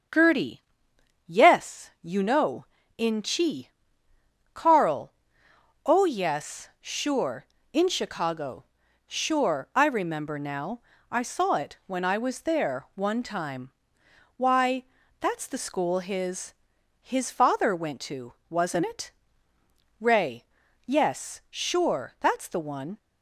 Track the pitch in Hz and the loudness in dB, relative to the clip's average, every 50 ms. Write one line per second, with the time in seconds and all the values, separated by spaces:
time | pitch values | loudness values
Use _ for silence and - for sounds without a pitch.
0 | _ _ - 311 330 330 311 254 156 113 - _ _ _ _ _ _ _ _ _ | _ _ 4 6 6 6 6 2 -2 -4 -6 _ _ _ _ _ _ _ _ _
1 | _ _ _ _ _ - 165 196 277 349 294 170 - - - - - - _ _ | _ _ _ _ _ -4 4 8 10 10 10 8 0 -12 -18 -18 -20 -20 _ _
2 | - 165 180 202 196 208 262 302 254 156 123 - - _ _ _ _ _ _ - | -12 -4 -2 -2 0 2 2 2 2 0 -2 -6 -14 _ _ _ _ _ _ -4
3 | 226 226 220 214 196 - - - 349 320 170 131 123 _ _ _ _ _ _ _ | -2 -2 -2 -2 -4 -4 -2 0 0 -2 -2 -6 -12 _ _ _ _ _ _ _
4 | _ _ _ _ _ _ _ _ _ _ _ - - 330 320 294 233 170 143 113 | _ _ _ _ _ _ _ _ _ _ _ 0 4 6 6 6 6 4 2 -2
5 | 120 - _ _ _ _ _ _ _ _ _ _ _ _ _ _ _ - 311 381 | -6 -12 _ _ _ _ _ _ _ _ _ _ _ _ _ _ _ 4 4 4
6 | 403 349 254 196 180 165 147 147 - - - - - - _ _ _ - - - | 4 2 0 0 -2 0 -2 -2 -6 -10 -16 -16 -18 -20 _ _ _ -10 -8 -4
7 | - 294 285 247 175 135 113 135 - _ _ _ _ _ - 294 359 370 - - | -2 -2 0 0 0 -2 -4 -8 -14 _ _ _ _ _ 0 2 2 2 0 -4
8 | 220 - - - 175 165 165 160 147 135 110 113 - _ _ _ _ _ _ _ | -6 -6 -4 -4 -4 -4 -2 -4 -6 -8 -8 -12 -18 _ _ _ _ _ _ _
9 | _ _ - - - - 311 302 262 190 156 135 131 _ _ 247 294 302 254 214 | _ _ -8 -6 -4 -2 0 2 2 2 0 -2 -4 _ _ 2 2 4 2 0
10 | 180 165 160 151 151 147 151 143 143 143 143 143 143 175 240 240 _ _ _ _ | -2 -2 -4 -6 -6 -6 -6 -6 -6 -6 -6 -6 -6 -8 -10 -12 _ _ _ _
11 | _ _ - 240 247 - - - 359 392 311 165 143 - - _ _ - 190 180 | _ _ -6 -4 -4 -4 -2 0 0 2 2 0 -2 -6 -12 _ _ -8 -6 -2
12 | 185 180 196 214 233 262 254 - _ 320 330 302 220 151 131 127 - _ _ 190 | 0 0 0 0 -2 -4 -6 -4 _ -2 0 0 0 0 -2 -4 -8 _ _ -4
13 | 196 202 214 240 233 - 208 190 160 143 135 127 127 131 _ _ _ _ _ _ | -4 -2 -2 -4 -6 -6 -6 -6 -6 -6 -8 -10 -12 -14 _ _ _ _ _ _
14 | _ _ _ _ _ _ _ - 247 254 254 254 254 254 262 262 - _ _ _ | _ _ _ _ _ _ _ -2 2 2 4 4 2 2 0 -4 -8 _ _ _
15 | _ _ _ _ - 359 480 - - - - 247 - - - 190 180 175 180 185 | _ _ _ _ -2 -2 -2 -4 -8 -8 -8 -8 -8 -6 -4 -2 -2 0 -2 -2
16 | 180 185 202 185 185 180 185 - - - _ _ _ _ _ _ _ _ _ _ | -4 -4 -4 -4 -4 -4 -6 -8 -12 -14 _ _ _ _ _ _ _ _ _ _
17 | _ - 247 262 254 - - - 247 285 392 440 381 240 190 165 165 151 143 - | _ -4 -4 -4 -4 -4 2 2 4 4 4 2 0 0 0 -2 -4 -8 -8 -8
18 | - - 156 131 123 120 - _ _ _ 165 170 175 180 - 175 349 453 494 - | -10 -10 -10 -10 -10 -14 -18 _ _ _ -2 0 0 0 0 -2 -2 -2 -4 -10
19 | - - _ _ _ _ _ _ _ _ _ _ _ _ _ _ _ _ _ _ | -14 -14 _ _ _ _ _ _ _ _ _ _ _ _ _ _ _ _ _ _
20 | 214 233 233 214 180 135 117 117 _ _ _ _ _ _ _ _ _ - 262 302 | 2 4 4 4 2 0 -6 -12 _ _ _ _ _ _ _ _ _ 0 2 2
21 | 262 156 131 - - - - - _ _ - - - - - 359 349 269 180 135 | 2 2 0 -6 -12 -14 -16 -18 _ _ -10 -8 -6 -2 0 0 2 2 0 -2
22 | 117 - _ _ - 320 466 466 - - - 180 151 147 143 139 135 156 208 _ | -4 -10 _ _ 0 0 0 0 -8 -6 -6 -6 -6 -6 -8 -8 -8 -10 -12 _
23 | _ _ _ _ | _ _ _ _